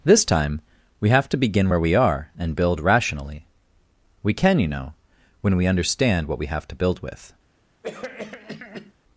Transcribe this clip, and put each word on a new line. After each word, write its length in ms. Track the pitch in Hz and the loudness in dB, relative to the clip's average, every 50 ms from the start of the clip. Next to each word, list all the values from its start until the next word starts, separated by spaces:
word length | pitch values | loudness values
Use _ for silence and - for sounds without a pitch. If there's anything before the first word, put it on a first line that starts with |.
| _ | _
This 220 | 151 208 220 - | 6 4 4 4
time 360 | - 98 80 73 73 73 76 _ _ _ _ _ _ _ _ | 0 0 0 0 -2 -4 -6 _ _ _ _ _ _ _ _
we 100 | 104 104 | 2 4
have 200 | 123 135 135 - | 4 4 2 0
to 80 | - | -2
begin 320 | 127 131 113 90 101 95 | 0 0 0 2 2 2
where 120 | 92 90 85 | 4 2 2
we 140 | 82 82 87 | 2 2 4
are 360 | 117 131 101 73 69 73 - _ | 4 4 2 0 -2 -6 -12 _
and 180 | - 85 82 76 | -6 -6 -4 -2
build 240 | 71 87 87 87 78 | 0 0 0 0 0
rationally. 680 | 76 90 107 120 - - - 71 69 73 73 73 - _ _ _ _ _ _ _ _ _ _ _ _ _ _ _ - | 2 2 2 4 2 -2 -8 -8 -10 -12 -14 -16 -18 _ _ _ _ _ _ _ _ _ _ _ _ _ _ _ -2
We 100 | 104 104 | -2 0
can, 240 | - - 190 196 | 2 2 2 4
you 100 | 156 95 | 2 0
know, 260 | 76 71 69 67 76 - _ _ _ _ _ _ _ _ _ | -2 -4 -6 -10 -12 -16 _ _ _ _ _ _ _ _ _
when 160 | - 101 95 | 0 0 2
we 100 | 90 90 | 2 2
understand 600 | 92 92 90 85 - - - 131 123 95 85 76 | 2 2 0 0 -2 -2 0 0 0 0 0 -2
what 120 | 71 76 69 | -4 -4 -6
we 60 | 76 | -4
have 220 | 69 80 76 - - | -6 -6 -8 -8 -10
to 60 | - | -6
build 260 | - 90 90 90 - | -2 -2 -2 -2 -4
with." 320 | - - - - - - _ _ _ _ _ _ _ _ _ _ - 214 208 - - 247 - - 208 214 254 240 - - 226 220 247 214 202 220 - - _ _ _ _ _ | -8 -14 -14 -16 -20 -20 _ _ _ _ _ _ _ _ _ _ -14 -14 -12 -12 -14 -14 -14 -14 -16 -16 -16 -20 -18 -18 -18 -18 -18 -18 -18 -20 -20 -20 _ _ _ _ _